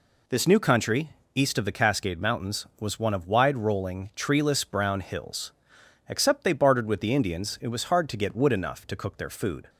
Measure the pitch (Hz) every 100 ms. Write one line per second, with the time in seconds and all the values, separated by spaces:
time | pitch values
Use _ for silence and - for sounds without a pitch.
0 | _ _ _ 123 - 214 175 120 107 120
1 | 160 - _ - 120 - 101 - 110 104
2 | 98 85 107 117 95 104 - _ 104 -
3 | 110 98 87 110 135 135 107 98 92 92
4 | 98 - - 147 147 139 - 98 101 98
5 | 90 85 - - - _ _ - - _
6 | - - - 285 196 143 139 127 110 104
7 | 104 143 101 82 104 - 123 117 - 180
8 | 156 107 98 92 139 104 80 71 - -
9 | 104 - 76 - 107 71 -